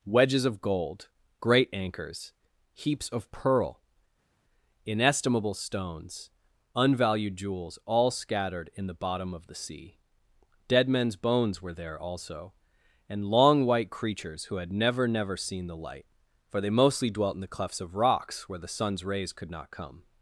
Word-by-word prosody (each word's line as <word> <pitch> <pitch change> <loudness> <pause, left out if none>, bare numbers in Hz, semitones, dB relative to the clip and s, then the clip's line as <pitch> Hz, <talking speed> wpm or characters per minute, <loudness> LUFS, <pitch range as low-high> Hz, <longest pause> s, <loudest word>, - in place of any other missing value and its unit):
Wedges 130 +5 +5
of 110 -7 -1
gold, 95 -3 -3 0.3
great 120 +2 +6
anchors, 95 -3 -8 0.4
heaps 150 -2 -3
of 120 -4 -6
pearl, 130 -1 +1 1.0
inestimable 115 -2 +3
stones, 90 -3 -8 0.5
unvalued 110 -7 +3
jewels 95 -4 -7
all 120 +2 +4
scattered 95 -9 -4
in 95 -1 -7
the 85 -2 -11
bottom 90 -1 -4
of 85 -1 -13
the - - -19
sea! - - -11 0.7
Dead 125 0 +6
men's 125 -5 +1
bones 115 -3 +1
were 90 -2 -9
there 80 -2 -10
also, 90 0 -10 0.6
and 100 0 -5
long 135 +7 +7
white 120 -4 +3
creatures 90 -6 -6
who 100 - -7
had 90 -2 -7
never 120 +5 +2
never 105 -5 -1
seen 95 -2 -5
the 85 -1 -10
light, 80 0 -12 0.5
for 100 - -2
they 100 +1 -2
mostly 130 +2 +5
dwelt 100 -2 -1
in - - -10
the 95 - -9
clefts - - -6
of - - -10
rocks - - +1
where 95 - -8
the 85 0 -13
sun's 95 -2 -3
rays 100 -2 -3
could - - -13
not - - -12
come. - - -13
105 Hz, 155 wpm, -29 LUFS, 90-120 Hz, 1.0 s, long